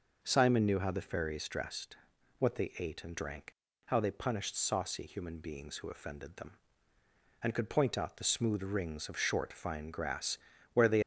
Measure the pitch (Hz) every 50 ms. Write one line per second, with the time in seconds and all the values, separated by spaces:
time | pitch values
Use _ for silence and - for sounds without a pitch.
0 | _ _ _ _ _ - - 139 127 127 123 113 107 104 98 95 95 95 90 95
1 | - - - 87 82 78 76 76 - - - 78 - - - - - _ - -
2 | - _ _ _ _ _ _ _ 135 120 - - 98 - - - 92 80 76 -
3 | - 85 85 - 82 71 71 78 - - _ _ _ _ _ _ _ - 135 117
4 | 107 101 - - - 131 117 101 98 - - - - - 107 95 87 - - -
5 | - - - 101 87 85 82 80 80 78 73 71 71 73 - - - - - -
6 | - 78 73 71 71 76 85 - - - - _ _ _ _ _ _ _ _ _
7 | _ _ _ _ _ _ _ _ - 117 113 - 113 - - 156 143 120 - 107
8 | 82 76 - - - - - - 120 113 107 95 95 95 101 101 87 82 78 76
9 | - - 85 - - - - 87 67 - - - - 90 78 76 76 80 80 -
10 | 82 71 67 - - - - - - - - - - _ _ 120 117 110 107 107
11 | 104